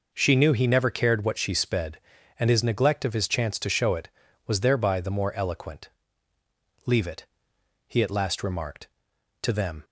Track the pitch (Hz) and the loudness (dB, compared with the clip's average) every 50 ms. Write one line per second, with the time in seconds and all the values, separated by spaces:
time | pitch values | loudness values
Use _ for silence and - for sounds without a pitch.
0 | _ _ _ - - 143 139 127 143 156 139 107 127 123 120 131 123 120 - - | _ _ _ -2 2 4 4 6 6 4 4 4 2 4 4 2 2 0 -2 0
1 | - 117 117 107 101 107 - - - - 92 - - - 107 92 80 80 80 - | 2 2 2 2 0 -4 -4 -4 -4 -4 -2 -4 -2 -2 -4 -4 -4 -6 -10 -16
2 | _ _ _ _ _ _ _ - 117 113 120 110 117 117 107 104 127 147 143 - | _ _ _ _ _ _ _ -2 2 2 2 2 2 0 0 2 2 2 2 0
3 | - 123 107 110 101 - - - 117 110 - - - 101 - - 123 110 92 82 | -4 -4 -2 -2 -2 -2 -2 -2 -2 -2 -4 -4 -4 -4 -2 0 0 0 0 -2
4 | - - _ _ _ _ _ _ _ - 110 92 104 127 139 123 110 98 95 92 | -6 -12 _ _ _ _ _ _ _ -4 -2 2 2 2 2 4 2 0 0 0
5 | 87 95 98 101 98 101 - 101 98 90 85 - - 87 73 71 - - _ _ | -2 -4 -2 -2 -2 -2 -2 -4 -4 -4 -4 -6 -10 -12 -12 -14 -18 -20 _ _
6 | _ _ _ _ _ _ _ _ _ _ _ _ _ _ _ _ _ - 123 117 | _ _ _ _ _ _ _ _ _ _ _ _ _ _ _ _ _ 2 2 2
7 | 95 85 78 - - _ _ _ _ _ _ _ _ _ _ _ _ _ - 120 | 2 -2 -8 -12 -16 _ _ _ _ _ _ _ _ _ _ _ _ _ 0 0
8 | 107 - 98 101 98 95 - - - 98 92 87 80 73 - - - _ _ _ | 2 2 0 -2 -2 -2 -4 -4 -4 -4 -4 -4 -6 -6 -10 -14 -20 _ _ _
9 | _ _ _ _ _ _ _ _ - - 107 104 98 87 80 76 - _ | _ _ _ _ _ _ _ _ -4 -2 -2 0 -2 -4 -6 -8 -14 _